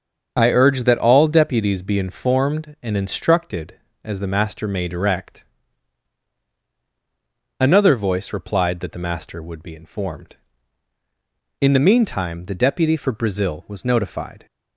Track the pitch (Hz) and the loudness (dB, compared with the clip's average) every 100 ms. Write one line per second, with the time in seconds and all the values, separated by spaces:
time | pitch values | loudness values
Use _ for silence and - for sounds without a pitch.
0 | _ _ _ - 117 123 135 135 120 120 | _ _ _ 0 2 4 4 4 0 2
1 | 117 131 156 160 151 113 101 95 95 98 | 4 4 6 2 2 0 0 -2 -2 -2
2 | 95 - 127 131 139 151 151 147 117 101 | -2 -4 -2 0 0 -4 -8 -12 -4 -2
3 | 95 - - 165 _ 87 82 - _ _ | -4 -4 2 0 _ -8 -8 -16 _ _
4 | - 98 95 98 107 - 107 95 87 87 | -8 -6 -2 0 -2 -4 -4 -4 -4 -2
5 | 101 92 - - _ _ _ _ _ _ | -2 -2 -6 -20 _ _ _ _ _ _
6 | _ _ _ _ _ _ _ _ _ _ | _ _ _ _ _ _ _ _ _ _
7 | _ _ _ _ _ _ 131 190 202 120 | _ _ _ _ _ _ 2 4 4 2
8 | 101 92 - 101 - 101 90 90 90 90 | 0 -2 -4 -8 -2 0 0 -2 -8 -6
9 | 87 85 - 82 80 80 80 80 82 - | -6 -6 -8 -12 -10 -12 -12 -16 -12 -8
10 | 95 78 78 - _ _ _ _ _ _ | -6 -8 -16 -20 _ _ _ _ _ _
11 | _ _ _ _ _ _ 139 135 151 240 | _ _ _ _ _ _ 2 4 4 4
12 | 226 - 87 85 90 92 131 - 160 160 | 2 -2 -4 -6 -8 -2 -2 0 -2 0
13 | - 110 113 95 95 76 - 101 123 120 | -4 -2 -4 0 -2 -4 -10 -6 0 0
14 | 101 - 78 - - _ _ | 0 -6 -10 -14 -20 _ _